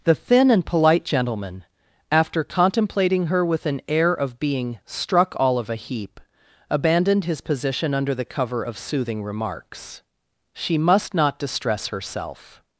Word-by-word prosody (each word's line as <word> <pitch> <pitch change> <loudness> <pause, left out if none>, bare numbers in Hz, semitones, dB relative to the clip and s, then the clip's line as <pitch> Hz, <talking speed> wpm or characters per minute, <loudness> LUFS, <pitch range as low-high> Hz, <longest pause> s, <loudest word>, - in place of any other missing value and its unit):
The 165 - +5
thin 255 - +5
and 205 -9 +4
polite 165 0 +4
gentleman, 105 - -3 0.5
after 160 +1 +3
contemplating 185 0 +1
her 180 +1 +1
with 165 -1 -2
an 140 -3 -2
air 160 +3 +3
of 135 -7 -4
being 125 -6 -3
"struck 180 0 +1
all 130 -2 +2
of 115 - -7
a 115 - -2
heap," 110 -2 -9 0.5
abandoned 175 +6 +2
his 165 -4 -3
position 140 +1 -2
under 135 0 -1
the 125 0 -4
cover 125 -3 -3
of 120 - -8
soothing 120 -7 -4
remarks. 105 +1 -8 0.5
She 165 - -2
must 180 +7 +3
not 150 -5 +2
distress 125 -6 -3
herself. 95 - -9
150 Hz, 150 wpm, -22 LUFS, 125-175 Hz, 0.5 s, The